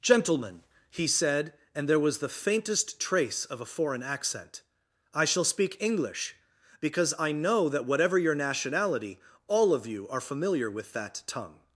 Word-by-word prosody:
"Gentlemen," 150 - +3 0.3
he 170 - -3
said, 145 +1 +3 0.2
and 145 -1 -3
there 155 0 +5
was 150 -1 +2
the 145 -2 -4
faintest 215 0 0
trace 185 - +1
of 130 - -10
a 120 - -10
foreign 140 -6 -2
accent, 140 +2 -4 0.5
"I 160 +2 +3
shall 160 +3 +4
speak 195 +3 +2
English 450 - -2 0.4
because 155 +1 +1
I 155 -1 +1
know 170 +4 +2
that 145 -4 -2
whatever 160 +8 +3
your 160 -4 +3
nationality 140 - -1 0.3
all 215 0 +5
of - - -6
you 105 -3 -8
are 130 -1 -4
familiar 140 - -2
with 110 +2 -9
that - - -6
tongue. - - -8
150 Hz, 165 wpm, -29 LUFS, 135-190 Hz, 0.5 s, there